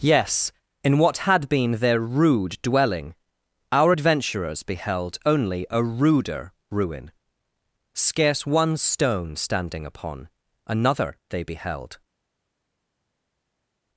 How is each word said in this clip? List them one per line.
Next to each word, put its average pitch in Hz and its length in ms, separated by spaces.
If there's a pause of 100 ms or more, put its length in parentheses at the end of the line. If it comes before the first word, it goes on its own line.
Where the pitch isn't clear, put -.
Yes 139 500 (320)
in 139 140
what 160 320
had 170 180
been 123 260
their 117 260
rude 117 640
dwelling 107 500 (580)
our 151 200
adventurers 139 720
beheld 90 640
only 104 440
a 117 140
ruder 117 640 (200)
ruin 80 400 (800)
scarce - 540
one 160 320
stone 90 580
standing 85 480
upon, 71 420 (400)
another! 113 520 (100)
They 90 140
beheld 80 580 (2000)